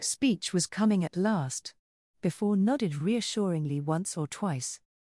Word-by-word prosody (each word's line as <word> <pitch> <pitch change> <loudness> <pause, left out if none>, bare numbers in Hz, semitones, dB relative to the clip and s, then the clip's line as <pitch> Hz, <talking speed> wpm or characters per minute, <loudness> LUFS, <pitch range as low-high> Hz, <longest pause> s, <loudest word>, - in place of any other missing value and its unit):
Speech 250 -10 +2
was 180 -4 +3
coming 205 -2 +2
at 160 +2 -5
last. 185 -9 0 0.5
Before 205 +4 +1
nodded 195 - +2
reassuringly 185 -9 0
once 160 +6 -2
or 150 -3 -3
twice. 145 -12 -4
185 Hz, 130 wpm, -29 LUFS, 155-210 Hz, 0.5 s, was